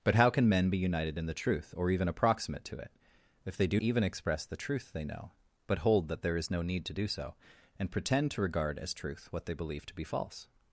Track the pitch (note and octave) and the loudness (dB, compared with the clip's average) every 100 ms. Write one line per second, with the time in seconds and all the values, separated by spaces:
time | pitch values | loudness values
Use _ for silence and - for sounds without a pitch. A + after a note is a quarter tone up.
0 | - G#2+ A#2+ C#3+ A#2 F#2 F#2 F#2 F#2 E2 | 4 6 6 6 4 6 4 2 2 0
1 | D#2+ D#2 D#2+ D#2+ - E2 - - F2+ F#2 | 0 -2 -4 -2 -2 -2 -4 -2 0 2
2 | F2+ - A#2 A2 - C#2 - - - _ | 0 2 2 2 -4 -8 -10 -12 -12 _
3 | _ _ _ _ - - F#2 G2+ A2+ A#2+ | _ _ _ _ -12 0 2 4 2 2
4 | F#2+ - - D#2 - F#2 - C#3 - D#2+ | 0 -2 -4 -4 -4 -8 -4 -4 -4 -8
5 | D2+ D2+ D2+ _ _ _ - F#2+ A2+ G#2+ | -6 -8 -12 _ _ _ -4 2 6 4
6 | D#2 D#2+ F2 E2+ - F2 E2+ F2+ - E2 | 2 -2 0 0 0 -2 0 -2 -4 -4
7 | G#2 - C#2+ - - - _ - G2 G#2 | -4 -4 -8 -12 -20 -20 _ -6 -2 -2
8 | - C3+ D3 - F#2+ E2 D2+ C#2+ D#2 - | 0 0 0 0 0 0 -2 -4 -8 -6
9 | D2+ C#2 - E2+ - D#2 D#2+ D2 - - | -8 -8 -8 -8 -6 -6 -4 -6 -8 -10
10 | D#2 - - - - _ _ | -6 -4 -4 -10 -20 _ _